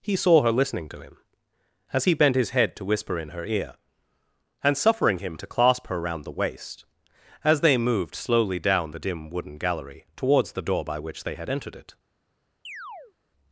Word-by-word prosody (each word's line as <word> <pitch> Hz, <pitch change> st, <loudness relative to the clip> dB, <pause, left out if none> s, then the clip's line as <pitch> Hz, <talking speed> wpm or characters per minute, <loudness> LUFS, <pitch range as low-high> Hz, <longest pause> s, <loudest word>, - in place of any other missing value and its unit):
He 200 Hz, -1 st, -1 dB
saw 175 Hz, -4 st, +6 dB
her 115 Hz, -, +3 dB
listening 115 Hz, -, -1 dB
to -, -, -13 dB
him, -, -, -18 dB, 0.7 s
as 130 Hz, 0 st, 0 dB
he 180 Hz, -, +5 dB
bent 145 Hz, -4 st, +4 dB
his 125 Hz, -6 st, +1 dB
head 120 Hz, -4 st, +2 dB
to 95 Hz, -, -9 dB
whisper 105 Hz, -4 st, -1 dB
in 80 Hz, -, -8 dB
her 85 Hz, -1 st, -8 dB
ear; 105 Hz, -2 st, -3 dB, 0.9 s
and 140 Hz, 0 st, +3 dB
suffering 220 Hz, -, +3 dB
him 90 Hz, -2 st, -7 dB
to -, -, -11 dB
clasp 125 Hz, +1 st, +3 dB
her 90 Hz, -2 st, -3 dB
round 85 Hz, -3 st, -5 dB
the -, -, -9 dB
waist, -, -, -5 dB, 0.6 s
as 155 Hz, -1 st, +4 dB
they 150 Hz, -4 st, +6 dB
moved 115 Hz, -9 st, -1 dB
slowly 110 Hz, -7 st, +1 dB
down 90 Hz, -6 st, +1 dB
the 80 Hz, -, -10 dB
dim 80 Hz, -4 st, -6 dB
wooden 85 Hz, -4 st, -8 dB
gallery 80 Hz, -6 st, -5 dB
towards -, -, +2 dB
the -, -, -6 dB
door -, -, -1 dB
by 75 Hz, 0 st, -6 dB
which 80 Hz, +1 st, -9 dB
they -, -, -5 dB
had 85 Hz, -, -10 dB
entered 140 Hz, +2 st, -5 dB
it. -, -, -20 dB
100 Hz, 190 wpm, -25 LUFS, 85-130 Hz, 0.9 s, saw